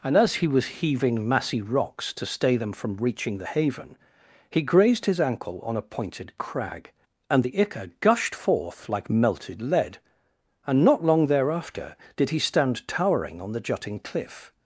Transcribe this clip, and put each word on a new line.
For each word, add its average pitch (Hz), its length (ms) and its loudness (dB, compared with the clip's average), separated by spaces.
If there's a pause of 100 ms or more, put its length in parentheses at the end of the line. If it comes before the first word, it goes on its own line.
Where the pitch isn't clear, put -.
And 139 140 2
as 226 180 4
he 170 120 0
was 135 340 0
heaving 123 480 2
massy 123 320 0
rocks 113 520 -4
to - 120 -6
stay 127 320 0
them 107 160 -4
from 101 240 -6
reaching 113 400 -2
the 92 100 -8
haven, - 520 -4 (520)
he 175 120 0
grazed 196 460 4
his 185 120 0
ankle 110 440 -2
on 113 140 -4
a 104 60 -2
pointed - 540 -8
crag; - 560 -8 (360)
and 135 140 4
the 127 180 -2
ichor 110 300 -2 (100)
gushed - 360 2
forth 87 540 -2
like 104 200 -2
melted 110 500 2
lead; 123 380 -2 (680)
and 139 180 4
not 254 180 4
long 160 220 4
thereafter 143 720 -2 (180)
did 139 140 2
he 156 80 -2
stand 135 500 0
towering 90 540 -2
on 101 120 -8
the 113 80 -4
jutting 104 380 -6
cliff. - 540 -10 (120)